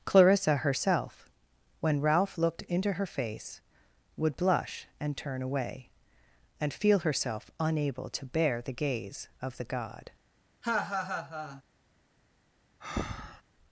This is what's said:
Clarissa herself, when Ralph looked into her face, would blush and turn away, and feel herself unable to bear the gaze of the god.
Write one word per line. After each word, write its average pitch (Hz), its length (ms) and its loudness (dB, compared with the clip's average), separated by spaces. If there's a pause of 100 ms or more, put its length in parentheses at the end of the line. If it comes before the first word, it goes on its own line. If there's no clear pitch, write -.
Clarissa 185 540 6
herself, 135 680 -2 (520)
when 147 220 2
Ralph 156 380 2
looked 165 240 0
into 185 300 0
her 185 120 -2
face, - 560 -6 (560)
would 151 180 0
blush - 520 0 (120)
and 147 160 -2
turn 131 280 -6
away, 131 480 -4 (680)
and 147 140 -2
feel 208 260 6
herself 131 600 -2
unable 147 500 0
to - 160 -6
bear 131 360 2
the 127 120 -6
gaze 117 560 -4 (120)
of 135 160 -6
the 120 80 -6
god. 117 460 -6 (3500)